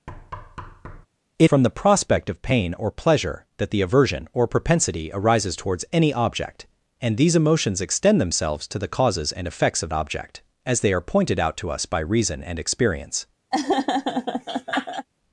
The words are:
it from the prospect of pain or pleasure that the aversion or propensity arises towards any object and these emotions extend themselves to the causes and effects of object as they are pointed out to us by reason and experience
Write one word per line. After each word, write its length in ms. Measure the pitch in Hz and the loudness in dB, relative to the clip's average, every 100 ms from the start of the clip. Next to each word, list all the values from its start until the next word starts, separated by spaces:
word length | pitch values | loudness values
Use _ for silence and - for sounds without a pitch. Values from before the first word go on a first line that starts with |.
| - - - - - - - - - - _ _ _ - | -16 -18 -16 -18 -16 -16 -16 -18 -18 -20 _ _ _ 4
it 120 | |
from 200 | 160 139 | 6 6
the 80 | 120 | 4
prospect 580 | - 202 202 - 95 92 | 4 4 4 2 0 0
of 140 | 90 | -8
pain 320 | - 123 - - | 0 0 0 -2
or 160 | 104 | -6
pleasure 560 | - 165 147 85 - _ - | -2 2 2 0 -8 _ -6
that 140 | 104 | -2
the 100 | 104 | 0
aversion 460 | 92 131 131 67 - | 4 4 4 0 -6
or 120 | 123 120 | -2 0
propensity 640 | 123 - - - 82 80 | 0 2 2 2 -4 -6
arises 440 | 98 107 117 101 80 | -2 2 2 0 -4
towards 280 | 98 90 - | -4 -4 0
any 220 | 165 156 | 2 2
object 540 | 120 110 - - - - _ _ _ | 2 -2 -2 -8 -10 -20 _ _ _
and 160 | 120 110 | -2 2
these 160 | 170 | 4
emotions 480 | 165 151 160 - 95 | 4 4 2 0 -2
extend 380 | 90 - 196 208 | -4 2 4 4
themselves 480 | 92 - 82 73 - | 2 0 -2 -4 -6
to 100 | 107 | -6
the 100 | 98 | -6
causes 440 | - 127 85 73 | 0 2 2 -4
and 160 | - 87 | -6 -8
effects 340 | - 139 - | 0 0 0
of 80 | 82 | -4
object 520 | 78 76 - - - _ _ | -4 -4 -6 -10 -20 _ _
as 140 | - 123 | -4 0
they 140 | 107 | 2
are 80 | 90 | 0
pointed 400 | - 196 170 95 | 0 0 2 0
out 160 | 82 - | 0 -2
to 140 | 85 | -6
us 140 | 69 | -6
by 140 | - 85 | -4 -4
reason 420 | 80 117 104 71 | 0 0 0 -4
and 160 | 76 82 | -8 -8
experience 680 | - - 117 76 69 - - _ _ - 262 269 262 277 269 254 - 247 - 254 - - - - - _ _ | -6 0 0 0 -6 -10 -10 _ _ -4 0 -2 0 -2 -2 -4 -4 -8 -8 -10 -4 -6 -4 -12 -12 _ _